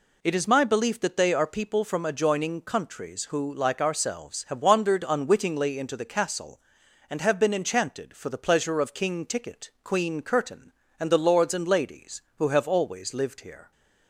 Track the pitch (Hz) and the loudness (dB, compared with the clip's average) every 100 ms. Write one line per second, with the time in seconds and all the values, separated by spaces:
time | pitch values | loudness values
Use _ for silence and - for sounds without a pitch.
0 | _ _ 165 180 190 262 254 220 233 - | _ _ -2 -2 4 4 4 2 0 0
1 | 180 - 180 156 151 214 208 214 214 175 | -2 2 2 2 0 -2 -2 -2 -2 -4
2 | 165 135 156 147 160 165 - 233 156 - | -4 0 0 2 -2 -6 -4 -4 -4 -12
3 | 87 90 - 147 143 135 131 127 151 156 | -12 -10 -6 -4 -4 0 -2 2 -2 0
4 | 120 85 143 - - 131 160 220 196 190 | -4 -6 -12 -14 -10 0 4 4 4 0
5 | 170 151 139 208 196 151 143 131 131 120 | 0 -2 2 2 2 -2 -4 -4 -10 -8
6 | 113 208 190 - 76 - _ _ _ _ | -6 -4 -4 -6 -12 -20 _ _ _ _
7 | _ 151 185 190 214 202 185 240 165 - | _ -2 0 2 2 0 0 -2 -2 -8
8 | 73 - 131 127 - 165 165 160 139 - | -18 -10 -8 -4 2 2 2 -2 -2 -2
9 | 190 175 160 240 - - - _ - 190 | -4 -4 -4 -6 -6 -16 -20 _ -4 -2
10 | 170 160 - 247 - 90 - _ _ _ | -2 -6 0 0 -2 -16 -20 _ _ _
11 | 160 160 165 175 170 180 170 190 127 76 | 2 4 6 6 4 0 2 2 0 -8
12 | - - _ _ 151 143 143 180 151 92 | -18 -18 _ _ 2 2 4 0 0 -6
13 | 95 123 135 - 95 78 - _ _ _ | -8 -4 -4 -6 -18 -18 -20 _ _ _